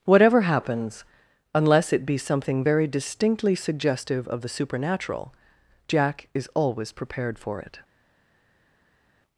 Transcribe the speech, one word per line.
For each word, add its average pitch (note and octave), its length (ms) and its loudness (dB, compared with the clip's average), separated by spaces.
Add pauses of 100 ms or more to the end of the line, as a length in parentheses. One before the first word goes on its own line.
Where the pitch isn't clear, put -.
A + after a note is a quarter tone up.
Whatever A3 380 6
happens A#2+ 640 -2 (500)
unless D#3 400 4
it C3+ 140 -2
be C#3+ 100 -2
something C3+ 480 -2
very D3+ 240 2
distinctly G3+ 680 -2
suggestive C#3 720 -4
of A#2 140 -6
the A#2+ 60 -8
supernatural C#3+ 880 -6 (540)
Jack D3 440 -2
is C3+ 220 -6
always A2+ 380 -2
prepared A#2+ 440 -8
for G#2 220 -10
it." - 220 -16 (1600)